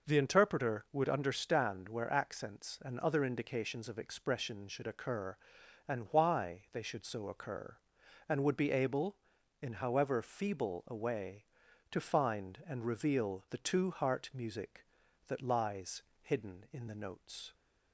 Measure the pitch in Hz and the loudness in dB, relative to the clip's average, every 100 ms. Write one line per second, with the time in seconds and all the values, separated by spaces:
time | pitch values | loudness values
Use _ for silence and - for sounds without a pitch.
0 | - 147 - 185 208 151 123 107 - 139 | 6 4 8 6 6 4 0 -2 -4 0
1 | 135 135 139 - - 156 117 95 92 113 | 2 2 0 -2 2 2 2 -2 -6 -4
2 | 117 139 - - 110 101 - - 135 123 | 2 0 0 -6 -8 -8 -12 -10 -8 0
3 | 165 151 131 120 117 120 107 120 110 107 | 2 2 2 0 -2 -2 -2 -6 -8 -8
4 | - - - 120 - 101 98 - 113 - | -8 -6 -2 0 -2 -6 -10 -8 -8 -6
5 | - 117 95 92 - - - - - 127 | -4 -2 -4 -8 -18 -20 -20 -16 -4 -4
6 | 107 156 165 151 90 87 - 120 107 113 | 4 4 6 4 0 -6 -8 -8 -6 -8
7 | - 117 101 101 - 98 50 - _ _ | -8 -6 -6 -8 -6 -6 -8 -16 _ _
8 | - - - 143 143 135 143 139 131 139 | -20 -20 -2 2 2 2 2 4 2 2
9 | 185 - _ _ _ _ 127 107 123 127 | -2 -4 _ _ _ _ -8 -4 2 4
10 | 143 123 - - 202 160 107 87 - 113 | 4 2 0 -4 -4 0 -2 -2 -6 -4
11 | 117 113 92 101 _ _ - - _ 170 | -2 -2 -6 -10 _ _ -20 -20 _ -6
12 | - 160 131 107 95 92 170 127 113 113 | 2 4 4 0 -4 -12 -8 -4 -2 0
13 | 151 139 104 95 - - - 185 185 - | 2 4 2 -2 -6 -6 0 2 2 0
14 | 135 131 - 127 113 107 - - _ _ | 0 0 -2 -8 -6 -6 -8 -12 _ _
15 | _ _ - 139 127 120 107 101 90 - | _ _ -8 -4 2 2 2 -2 -8 -10
16 | _ _ - 139 101 90 107 139 117 107 | _ _ -2 -2 -2 -12 -12 -10 -8 -6
17 | 101 90 - - - _ _ _ _ | -6 -8 -12 -14 -14 _ _ _ _